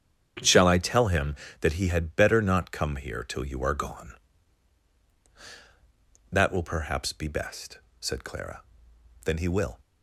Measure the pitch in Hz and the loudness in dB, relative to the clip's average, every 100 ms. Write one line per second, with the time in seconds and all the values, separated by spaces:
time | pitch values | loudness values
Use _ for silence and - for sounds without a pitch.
0 | _ _ _ - - 101 90 87 - 120 | _ _ _ -2 4 8 8 6 4 2
1 | 113 85 73 73 - - 82 82 92 85 | 4 2 -2 -6 -14 -2 -2 0 0 0
2 | 82 - 104 113 101 92 82 - 76 69 | -2 4 6 6 4 0 0 -4 -4 -4
3 | 65 57 58 - 65 65 67 71 - - | -8 -10 -8 -8 -6 -4 -2 -2 -6 -10
4 | - - _ _ _ _ _ _ _ _ | -16 -20 _ _ _ _ _ _ _ _
5 | _ _ _ _ - - - _ _ _ | _ _ _ _ -20 -20 -20 _ _ _
6 | _ _ _ - 95 95 82 82 78 67 | _ _ _ 0 2 0 -4 -6 -4 -4
7 | - - 76 71 - - - - _ _ | -6 -6 -6 -6 -8 -12 -16 -20 _ _
8 | - - - - 50 - _ - - _ | -8 -8 -8 -10 -10 -14 _ -20 -20 _
9 | _ - - 80 87 95 87 - _ _ | _ -6 -2 0 0 0 -2 -6 _ _